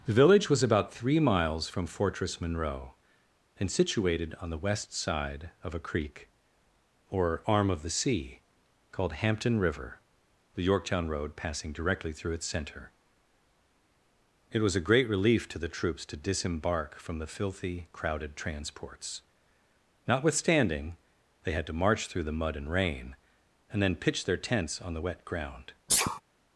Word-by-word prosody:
The 110 Hz, -, +2 dB
village 190 Hz, -, +9 dB
was 140 Hz, -3 st, +5 dB
about 110 Hz, -5 st, +4 dB
three 135 Hz, +7 st, +2 dB
miles 80 Hz, -, +3 dB
from -, -, -4 dB
Fortress -, -, -2 dB
Monroe, 75 Hz, -7 st, -5 dB, 0.6 s
and 100 Hz, -, -1 dB
situated 90 Hz, -, +1 dB
on 90 Hz, -, -8 dB
the 80 Hz, -, -5 dB
west 100 Hz, +6 st, -2 dB
side 70 Hz, -1 st, -3 dB
of -, -, -8 dB
a -, -, -4 dB
creek, 75 Hz, -1 st, -6 dB, 0.8 s
or 85 Hz, -4 st, 0 dB
arm 105 Hz, -2 st, +4 dB
of 85 Hz, -6 st, -2 dB
the -, -, -6 dB
sea, -, -, 0 dB, 0.5 s
called -, -, -2 dB
Hampton 110 Hz, +1 st, +1 dB
river, 80 Hz, -8 st, -2 dB, 0.6 s
the 90 Hz, -, -3 dB
Yorktown 90 Hz, -2 st, +1 dB
road 75 Hz, -1 st, -5 dB
passing 80 Hz, -3 st, -6 dB
directly 85 Hz, 0 st, -2 dB
through 80 Hz, +2 st, -6 dB
its 85 Hz, 0 st, -4 dB
center. 80 Hz, -5 st, -7 dB, 1.6 s
It 115 Hz, -, +2 dB
was 100 Hz, -2 st, +3 dB
a 95 Hz, -, -2 dB
great 120 Hz, +3 st, +7 dB
relief 110 Hz, +2 st, +3 dB
to -, -, -8 dB
the -, -, -4 dB
troops -, -, -3 dB
to -, -, -10 dB
disembark 85 Hz, -3 st, -2 dB
from 80 Hz, -, -9 dB
the 80 Hz, -, -7 dB
filthy, 95 Hz, -1 st, -6 dB
crowded 75 Hz, -2 st, -5 dB
transports, 75 Hz, -3 st, -8 dB, 0.8 s
notwithstanding 145 Hz, -, +3 dB, 0.5 s
they -, -, -2 dB
had -, -, -2 dB
to -, -, -7 dB
march 105 Hz, +7 st, +3 dB
through 90 Hz, -, -4 dB
the 75 Hz, -, -5 dB
mud 80 Hz, 0 st, -2 dB
and 75 Hz, +1 st, -8 dB
rain, 70 Hz, -8 st, -1 dB, 0.5 s
and 100 Hz, -, 0 dB
then 90 Hz, -4 st, +2 dB
pitch -, -, 0 dB
their -, -, +1 dB
tents -, -, -1 dB
on 90 Hz, -2 st, -8 dB
the 80 Hz, 0 st, -7 dB
wet 90 Hz, 0 st, -6 dB
ground. 75 Hz, -6 st, -8 dB
90 Hz, 155 wpm, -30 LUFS, 80-105 Hz, 1.6 s, village